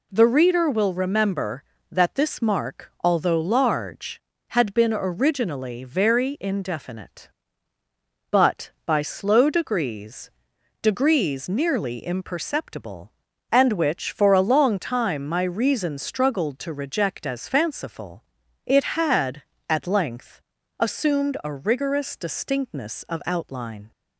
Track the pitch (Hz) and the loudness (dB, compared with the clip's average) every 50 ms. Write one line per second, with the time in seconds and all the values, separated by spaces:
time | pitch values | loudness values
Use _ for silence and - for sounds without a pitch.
0 | _ _ 196 196 226 240 233 294 339 359 349 349 339 311 233 220 208 196 175 180 | _ _ 4 4 6 6 6 6 4 6 4 4 2 2 2 2 0 0 0 0
1 | 185 185 196 220 214 208 180 143 123 104 117 139 _ _ _ _ _ _ 151 185 | -2 0 2 2 2 2 0 0 -2 -4 -4 -8 _ _ _ _ _ _ 2 2
2 | 175 - _ - 294 - - - 233 226 202 156 117 127 - - - - _ _ | 2 2 _ 0 0 0 0 -2 0 0 2 0 -2 -4 -8 -10 -20 -20 _ _
3 | - 175 175 165 147 180 165 165 160 175 226 262 277 233 165 123 104 92 - _ | 2 2 2 2 2 2 2 2 2 2 2 2 2 2 0 0 -4 -6 -10 _
4 | - - - - _ _ _ _ _ _ - 240 240 202 - 233 233 226 220 208 | -12 -12 -12 -14 _ _ _ _ _ _ 2 2 2 4 4 2 2 2 2 0
5 | - 185 170 180 247 311 294 - 233 175 147 135 131 127 120 120 127 123 127 180 | -2 -2 0 2 2 2 2 0 -2 -2 -2 -4 -4 -6 -6 -8 -10 -4 -2 0
6 | 202 220 233 247 254 269 285 - - 196 196 202 185 - 170 151 - - 117 113 | 2 2 2 2 0 -2 -4 -4 -4 -4 -4 -2 -2 -4 -6 -6 -8 -10 -12 -12
7 | 95 - _ - - _ _ _ _ _ _ _ _ _ _ _ _ _ _ _ | -12 -14 _ -20 -20 _ _ _ _ _ _ _ _ _ _ _ _ _ _ _
8 | _ _ _ _ _ _ - 196 180 139 - - - - _ _ _ - 160 151 | _ _ _ _ _ _ 4 4 4 4 2 -2 -14 -18 _ _ _ -2 0 0
9 | 147 - - - - 196 214 233 269 302 277 339 320 - 214 180 147 123 110 104 | 0 -4 -10 -6 0 2 4 4 4 4 2 -2 -2 0 -2 -2 -2 -4 -6 -8
10 | 101 107 - - - - _ _ _ _ _ _ _ _ _ _ - 220 196 190 | -12 -14 -16 -18 -20 -20 _ _ _ _ _ _ _ _ _ _ 0 0 0 2
11 | 262 311 320 285 202 151 139 135 - - 185 233 320 349 311 214 147 120 123 120 | 2 2 4 4 2 0 -2 -4 -4 -4 -2 0 0 0 0 0 -2 -4 -6 -6
12 | - - 175 190 180 - - 165 - - - 311 - - - 143 - 110 98 85 | -6 -4 -4 -4 -4 -6 -8 -8 -6 -4 -4 -6 -6 -6 -14 -12 -10 -10 -12 -12
13 | 87 - _ _ _ _ _ _ _ _ - 247 262 262 214 175 160 147 175 - | -14 -18 _ _ _ _ _ _ _ _ 4 4 4 4 4 2 2 0 0 -2
14 | - - - - 208 202 196 185 190 202 247 294 294 247 208 185 - - 247 247 | -6 -10 0 2 4 6 6 6 4 4 4 4 4 2 2 -2 -4 -4 -4 -2
15 | 233 202 160 139 139 147 165 180 185 180 175 196 247 277 285 214 180 165 147 135 | 0 -2 -2 -2 -4 -4 -2 -2 -2 -2 -2 0 0 0 0 0 -2 -4 -4 -6
16 | - - - - 254 269 226 196 165 147 135 _ - 175 147 139 139 143 - 214 | -8 -10 -2 0 0 0 2 0 -2 -2 -4 _ -10 -8 -6 -6 -8 -6 -2 0
17 | 208 190 _ - - 143 123 123 - - - 277 330 330 - - - 120 - - | 0 -2 _ -4 -6 -6 -6 -6 -6 0 0 2 2 0 -2 -6 -12 -12 -10 -10
18 | 104 87 85 107 _ _ _ _ _ _ _ _ _ - 277 277 - - - 320 | -12 -12 -12 -18 _ _ _ _ _ _ _ _ _ 2 2 4 4 2 -2 -2
19 | 330 311 247 175 139 131 135 147 _ _ _ _ _ - 160 151 - 180 196 202 | 0 2 2 2 0 -2 -6 -10 _ _ _ _ _ -2 -2 0 0 0 0 0
20 | 170 127 117 120 - - - _ _ _ _ _ _ _ _ _ 226 220 - - | 0 0 -4 -10 -14 -20 -20 _ _ _ _ _ _ _ _ _ -2 -2 -2 -2
21 | - 302 285 285 277 285 269 - - 151 147 135 143 196 240 240 277 277 277 285 | 0 0 2 2 0 -2 -4 -4 -6 -6 -8 -4 0 0 0 0 0 -2 -2 -2
22 | 277 - - _ - 160 - - - - 269 277 269 _ - 143 110 107 - - | -4 -6 -8 _ -6 -6 -6 -8 -4 -2 -2 -2 -2 _ -6 -8 -8 -8 -10 -12
23 | - - 170 156 - - 180 175 - _ 135 127 120 113 110 104 104 110 _ _ | -8 -6 -6 -4 -2 -2 -4 -4 -4 _ -8 -6 -6 -6 -8 -10 -14 -18 _ _
24 | _ _ _ | _ _ _